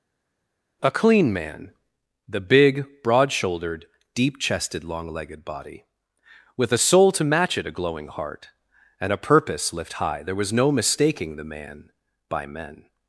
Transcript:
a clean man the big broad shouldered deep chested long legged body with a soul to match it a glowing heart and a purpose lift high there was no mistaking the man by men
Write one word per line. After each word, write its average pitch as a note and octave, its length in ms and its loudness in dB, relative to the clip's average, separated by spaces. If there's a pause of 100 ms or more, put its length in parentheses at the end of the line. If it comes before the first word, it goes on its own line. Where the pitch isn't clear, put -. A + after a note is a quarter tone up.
(800)
a C3+ 80 4
clean G3+ 440 4
man D#2 400 -8 (520)
the G2+ 140 -6
big C3+ 460 6 (180)
broad B2+ 280 2
shouldered E2+ 540 -4 (280)
deep C3+ 260 0
chested - 420 -4
long E2 280 -8
legged D#2 340 -12
body D2 400 -12 (720)
with A#2+ 160 0
a A#2 60 2
soul F#3+ 340 6
to E3 120 -2
match D#3 340 0
it E2 80 -6
a E2 60 -8
glowing E2 360 -6
heart - 400 -10 (520)
and F#2+ 120 -2
a G2+ 60 0
purpose - 560 0
lift E2 200 -8
high D2+ 300 -4
there F#2 120 -6
was G2+ 160 -4
no B2+ 200 2
mistaking B2 640 -2
the D2+ 80 -12
man D2+ 460 -16 (380)
by D2+ 180 -6
men D2+ 440 -14 (180)